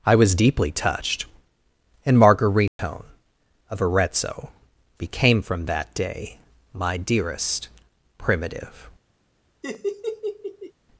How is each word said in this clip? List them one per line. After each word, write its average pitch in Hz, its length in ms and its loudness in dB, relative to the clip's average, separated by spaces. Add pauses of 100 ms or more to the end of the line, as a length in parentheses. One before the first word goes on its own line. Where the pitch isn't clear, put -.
I 107 120 6
was 110 180 6
deeply 107 380 2
touched, - 540 -4 (800)
and 131 100 6
Margaritone, 104 880 4 (640)
of - 120 -6
Arezzo - 680 -2 (480)
became 120 440 2
from 87 240 -6
that 78 280 -6
day - 420 -8 (380)
my 90 240 -4
dearest 90 720 -4 (500)
primitive. - 720 -6 (2000)